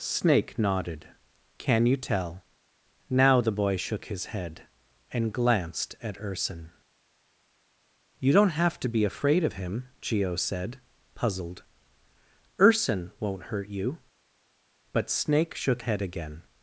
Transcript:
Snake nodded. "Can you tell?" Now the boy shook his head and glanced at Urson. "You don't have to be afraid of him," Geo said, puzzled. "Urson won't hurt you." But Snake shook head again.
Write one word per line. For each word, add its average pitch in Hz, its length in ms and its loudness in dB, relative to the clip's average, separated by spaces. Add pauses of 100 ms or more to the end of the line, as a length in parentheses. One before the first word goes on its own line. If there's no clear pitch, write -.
Snake - 540 2
nodded. 92 520 0 (500)
"Can 117 260 2
you 127 100 4
tell?" 92 480 -4 (640)
Now 131 320 6
the 113 120 2
boy 98 260 2
shook - 280 -6
his 95 200 -8
head 87 380 -8 (480)
and 113 200 -2
glanced 107 720 -2
at 104 180 -8
Urson. 90 520 -6 (1500)
"You 131 160 2
don't 196 160 6
have 165 300 0
to 127 100 -2
be 110 140 2
afraid 143 400 2
of 143 100 -2
him," 95 360 -6 (120)
Geo 95 340 0
said, 90 440 -4 (340)
puzzled. 92 480 -4 (1000)
"Urson 135 600 4
won't 98 240 -4
hurt 101 260 -6
you." 101 300 -4 (920)
But 113 200 0
Snake 156 420 0
shook 120 300 -2
head 104 220 -2
again. 82 400 -6 (200)